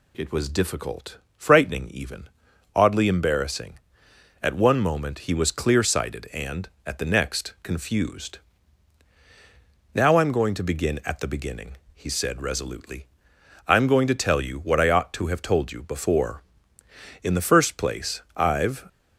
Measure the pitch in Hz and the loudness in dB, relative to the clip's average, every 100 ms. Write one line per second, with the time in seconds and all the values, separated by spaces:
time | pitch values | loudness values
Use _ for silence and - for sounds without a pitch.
0 | _ - 76 80 71 76 92 - 67 - | _ -10 -6 -4 -4 -2 -2 -4 -8 -10
1 | - - _ _ - 151 131 71 64 67 | -14 -20 _ _ 6 6 6 -6 -8 -12
2 | 65 - - _ _ _ _ 98 104 107 | -12 -12 -18 _ _ _ _ 4 4 6
3 | 107 92 82 73 69 - 55 50 _ _ | 2 2 2 0 -2 -8 -12 -18 _ _
4 | _ _ _ _ - 87 117 135 95 73 | _ _ _ _ -4 4 4 4 0 -2
5 | 71 69 - 82 80 - 120 123 113 - | -6 -8 -4 0 0 0 2 2 2 -2
6 | 58 60 - 76 69 78 95 _ - 67 | -4 -10 -12 -10 -8 -8 -12 _ -12 -8
7 | 80 104 73 - - - - 82 - 110 | 0 0 0 -6 -10 -16 -6 -6 -4 -4
8 | - - - - _ _ _ _ _ _ | -4 -8 -16 -16 _ _ _ _ _ _
9 | _ _ _ - - _ _ _ _ - | _ _ _ -20 -20 _ _ _ _ 2
10 | 139 165 156 120 110 98 90 80 80 76 | 6 6 4 2 0 0 -2 -2 -2 -4
11 | - - 67 73 69 58 53 62 _ _ | -6 -6 -6 -6 -6 -10 -14 -18 _ _
12 | 69 - 64 65 67 67 65 60 - 65 | -10 -6 -6 -6 -6 -6 -8 -12 -14 -18
13 | - _ _ _ _ - - 98 131 135 | -18 _ _ _ _ -16 2 2 6 4
14 | 131 127 - 73 64 67 80 80 82 85 | 4 0 2 0 0 -8 0 2 4 2
15 | - - 82 85 - 90 69 60 76 73 | 0 -6 -4 -4 0 0 0 -10 -10 -6
16 | - 80 60 57 _ _ _ _ _ - | 0 0 0 -8 _ _ _ _ _ -20
17 | - - 95 90 - 170 147 - 65 55 | -20 -8 -2 -2 4 4 4 -2 -4 -4
18 | - - _ - 85 73 98 135 - _ | -8 -10 _ -2 0 2 -2 -4 -16 _
19 | _ | _